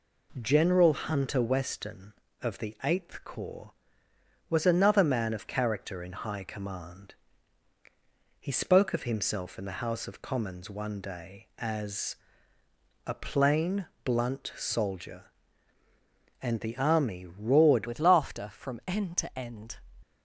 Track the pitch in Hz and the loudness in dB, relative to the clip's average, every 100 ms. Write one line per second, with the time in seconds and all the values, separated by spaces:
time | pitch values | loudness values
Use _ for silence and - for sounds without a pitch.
0 | _ _ _ 127 113 147 175 185 170 143 | _ _ _ -10 2 4 6 6 6 6
1 | - 151 135 139 117 131 131 - 101 95 | 0 0 2 0 2 0 0 -8 -10 -12
2 | 101 _ _ _ 120 104 107 - 139 180 | -16 _ _ _ -6 -4 -8 -4 0 0
3 | - - - - 90 87 98 _ _ _ | -2 -16 -12 -8 -8 -8 -14 _ _ _
4 | _ _ _ _ _ 160 185 175 202 208 | _ _ _ _ _ 2 4 6 6 6
5 | 160 123 113 110 - - 120 107 - 92 | 4 2 0 -2 -2 0 0 0 -6 -8
6 | 90 90 110 101 95 - 98 92 85 87 | -8 -8 -6 -6 -8 -8 -6 -6 -10 -14
7 | 98 - _ _ _ _ _ _ - _ | -18 -20 _ _ _ _ _ _ -20 _
8 | _ _ _ _ - - - 185 196 - | _ _ _ _ -6 -4 4 6 6 -4
9 | 123 107 - 101 90 - 98 90 120 117 | -2 -2 -2 -4 -6 -8 -8 -4 -4 -4
10 | - - - 127 101 90 90 101 107 104 | -6 -12 -4 -2 -2 -6 -10 -6 -4 -4
11 | 95 87 90 98 _ - 117 107 104 101 | -6 -10 -12 -16 _ -8 -4 -4 -4 -6
12 | - - _ _ _ _ _ _ _ _ | -8 -10 _ _ _ _ _ _ _ _
13 | - 117 - 139 139 151 170 196 185 _ | -8 -8 -4 2 4 2 0 -4 -6 _
14 | - 120 120 135 - - - - 104 92 | -2 0 0 -4 -10 -10 -4 -2 -2 -4
15 | - 92 - _ _ _ _ _ _ _ | -10 -14 -18 _ _ _ _ _ _ _
16 | _ _ _ _ 127 113 110 117 143 160 | _ _ _ _ -2 -2 -4 -2 2 2
17 | 131 90 90 92 107 143 160 123 120 120 | 2 -4 -10 -8 4 6 8 6 2 2
18 | 165 175 - - 107 - - 120 - 196 | 6 6 4 -8 -10 -8 -10 -8 -4 -2
19 | 190 175 - - 120 113 110 - - - | -2 -4 -6 -8 -8 -10 -12 -14 -16 -20
20 | - _ | -20 _